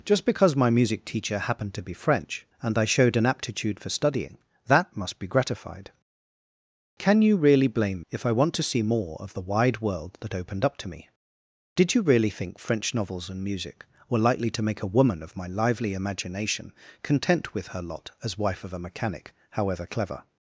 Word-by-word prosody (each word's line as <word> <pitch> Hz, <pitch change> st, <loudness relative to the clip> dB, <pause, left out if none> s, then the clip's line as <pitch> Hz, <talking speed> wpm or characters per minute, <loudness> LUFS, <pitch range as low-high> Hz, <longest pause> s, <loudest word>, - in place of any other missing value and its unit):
Just 205 Hz, -2 st, +3 dB
because 195 Hz, -, +5 dB
my 125 Hz, -3 st, +4 dB
music 115 Hz, -2 st, +2 dB
teacher 110 Hz, -2 st, -3 dB
happened 105 Hz, -1 st, -4 dB
to -, -, -6 dB
be -, -, -10 dB
French -, -, -1 dB
and 110 Hz, -1 st, -2 dB
I 110 Hz, -1 st, +3 dB
showed 120 Hz, +1 st, +5 dB
an 115 Hz, +1 st, +4 dB
aptitude 130 Hz, -5 st, -2 dB
for -, -, -10 dB
studying, 145 Hz, -4 st, -1 dB, 0.3 s
that -, -, +4 dB
must -, -, -6 dB
be -, -, -8 dB
gratified. -, -, -2 dB, 1.1 s
Can 200 Hz, +3 st, +5 dB
you 215 Hz, -1 st, +6 dB
really 145 Hz, -4 st, +7 dB
blame 100 Hz, -7 st, -2 dB
if -, -, -4 dB
I 115 Hz, -1 st, +2 dB
want 145 Hz, +6 st, +4 dB
to 160 Hz, -, 0 dB
see 125 Hz, -6 st, +1 dB
more 110 Hz, -8 st, -1 dB
of 100 Hz, -1 st, -12 dB
the 95 Hz, -2 st, -9 dB
wide 110 Hz, +3 st, +2 dB
world 95 Hz, -4 st, -5 dB
that 110 Hz, -3 st, -7 dB
opened 95 Hz, +2 st, -3 dB
up -, -, 0 dB
to -, -, -8 dB
me? -, -, -15 dB, 0.7 s
Did 180 Hz, +3 st, +4 dB
you 245 Hz, -, +4 dB
really 120 Hz, -, +5 dB
think 95 Hz, -1 st, -9 dB
French 110 Hz, -3 st, -1 dB
novels 95 Hz, -6 st, -4 dB
and 95 Hz, 0 st, -8 dB
music 100 Hz, -2 st, -7 dB, 0.2 s
were 120 Hz, -, +1 dB
likely 120 Hz, 0 st, +2 dB
to 110 Hz, -, -3 dB
make 110 Hz, 0 st, -3 dB
a 100 Hz, -, -5 dB
woman 120 Hz, -10 st, +4 dB
of 85 Hz, +5 st, -16 dB
my 90 Hz, -2 st, -7 dB
lively 110 Hz, +2 st, -1 dB
imagination 100 Hz, +1 st, -4 dB, 0.3 s
content 145 Hz, +2 st, +1 dB
with 100 Hz, -4 st, -6 dB
her 90 Hz, -, -7 dB
lot 80 Hz, -3 st, -10 dB
as 110 Hz, -4 st, -4 dB
wife 100 Hz, -3 st, -2 dB
of 95 Hz, -2 st, -11 dB
a 90 Hz, -, -7 dB
mechanic 90 Hz, 0 st, -7 dB, 0.2 s
however 95 Hz, -5 st, -3 dB
clever?" -, -, -5 dB
110 Hz, 200 wpm, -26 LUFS, 95-125 Hz, 1.1 s, really